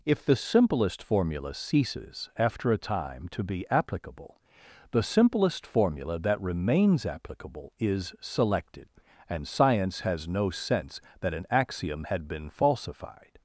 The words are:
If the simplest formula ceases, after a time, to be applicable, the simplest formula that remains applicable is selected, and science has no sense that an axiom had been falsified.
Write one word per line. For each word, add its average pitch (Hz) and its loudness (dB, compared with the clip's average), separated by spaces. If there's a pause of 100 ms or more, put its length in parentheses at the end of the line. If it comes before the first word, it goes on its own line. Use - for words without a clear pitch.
If 151 0
the 139 6
simplest 139 2
formula 78 0
ceases, - -2
after 117 0
a 107 4
time, 78 -6
to - -6
be 92 -4
applicable, - -4 (500)
the 117 4
simplest 214 4
formula 82 0
that 104 0
remains 117 2
applicable 73 -10
is 98 -2
selected, 101 -2 (400)
and 80 -6
science 107 2
has 85 -4
no 95 0
sense 87 -4 (200)
that 87 -2
an 85 -8
axiom 80 -2
had 80 -6
been 76 -8
falsified. - -4 (120)